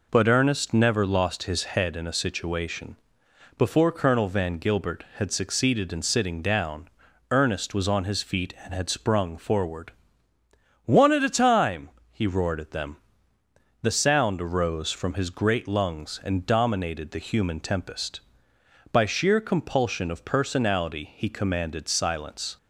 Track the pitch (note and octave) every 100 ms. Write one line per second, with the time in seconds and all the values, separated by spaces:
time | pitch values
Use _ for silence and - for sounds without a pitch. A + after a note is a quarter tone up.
0 | _ A#2 A2 B2 C#3 C#3+ - A2+ A#2 G#2+
1 | G2 F#2+ F2 - - F2 - - F2+ E2
2 | E2+ - F#2 - E2+ E2+ E2+ - - -
3 | _ _ _ _ - - A#2+ D#3 E3 -
4 | C#3 B2 G2+ G2 F2+ E2+ G#2 G2+ F2 D#2+
5 | - - G2 - F#2+ - C3 A#2 F2+ E2+
6 | - A#2+ F#2 E2+ F2+ G#2+ E2 D2+ E2 _
7 | - _ _ B2+ C#3 G2 - G2+ F#2+ G2+
8 | F#2 G2+ - F#2+ F2+ - - E2+ F2+ -
9 | - G#2+ F2+ D#2+ - G#2 F2 D#2+ E2+ _
10 | _ _ _ _ _ _ _ _ - E3+
11 | C#4+ D4+ C4+ - B3 A3+ C#3 E2+ C#2+ _
12 | _ _ G#2+ F#2 F2 D#2 D2+ D#2+ D2 D2
13 | _ _ _ _ _ _ _ _ A2+ -
14 | D3 D3 A2+ F#2 F2 F2+ E2+ D#2+ D#2 -
15 | F#2 F2 F2 - G#2 A#2 - G2+ F#2+ D#2
16 | D2+ - - F#2+ F2+ A2+ A#2+ G2 F2 D#2+
17 | D#2 - - A2+ F2+ D#2+ - F#2+ - -
18 | - - _ _ _ _ _ _ - A#2+
19 | G#2+ - F3+ G#3+ A3 F3 - C#3 A#2+ -
20 | F2 E2+ - C3+ C3+ C3+ A2 F#2+ E2 D#2
21 | D2 - G#2 - G2 F2 E2+ D#2 - -
22 | F2+ D#2+ D2 - - -